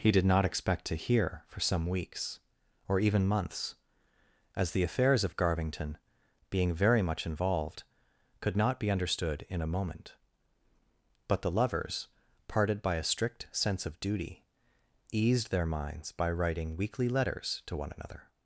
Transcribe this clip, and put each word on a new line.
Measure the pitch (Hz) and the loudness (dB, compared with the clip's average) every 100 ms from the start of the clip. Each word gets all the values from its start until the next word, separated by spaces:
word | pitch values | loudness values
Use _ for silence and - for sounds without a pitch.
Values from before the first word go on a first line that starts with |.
He | 110 | 6
did | 98 | 6
not | 95 95 | 6 6
expect | 95 - - 90 | 4 0 0 0
to | - | -2
hear | 82 - 120 85 78 | -6 2 2 2 -4
for | _ - | _ -6
some | - 90 | -2 0
weeks, | 85 92 - - - - _ _ _ _ - | 0 -2 -4 -8 -10 -10 _ _ _ _ 0
or | 95 | 2
even | 104 101 95 | 4 4 4
months, | 104 - - - - _ _ _ _ _ _ _ | 0 -2 -8 -10 -12 _ _ _ _ _ _ _
as | - 90 | -2 0
the | 98 | 2
affairs | 87 - 131 127 | 0 2 4 4
of | 92 | 0
Garvington, | - 87 82 80 - 76 78 _ _ _ _ _ | 0 0 2 -2 -4 -6 -6 _ _ _ _ _
being | 95 90 | 0 0
very | 82 101 120 | 2 4 4
much | 90 80 85 | 2 -2 -4
involved, | 76 92 87 76 - - _ _ _ _ _ | -2 0 0 -2 -8 -20 _ _ _ _ _
could | 107 95 | -2 2
not | 110 127 | 0 0
be | 104 | -2
understood | 98 90 - 85 73 - | 0 0 -2 -2 -4 -4
in | 90 | -4
a | 80 | -2
moment. | 90 92 - - - _ _ _ _ _ _ _ _ _ _ - | -2 -2 -6 -16 -20 _ _ _ _ _ _ _ _ _ _ -2
But | 98 | 0
the | 92 | 2
lovers, | 92 123 80 82 - - _ _ _ - | 2 0 0 -4 -8 -12 _ _ _ -2
parted | 110 101 107 | 0 2 0
by | 95 | 0
a | 85 | 0
strict | - - 117 _ - | -2 -2 -2 _ -10
sense | - 107 95 | -4 -2 -2
of | - - | -4 -6
duty, | 98 104 82 92 _ _ _ _ _ _ - | -4 -2 -4 -12 _ _ _ _ _ _ -6
eased | 107 113 123 113 | 0 2 2 0
their | 90 82 | 0 0
minds | 78 73 78 - | -2 -4 -8 -12
by | - 85 | -2 0
writing | 85 85 80 80 80 | 2 0 0 -4 -4
weekly | 104 - 123 | -4 -2 0
letters | 131 131 - - - - | 0 -2 -4 -6 -8 -6
to | |
one | 78 71 | -6 -6
another. | - - - - _ | -10 -12 -14 -18 _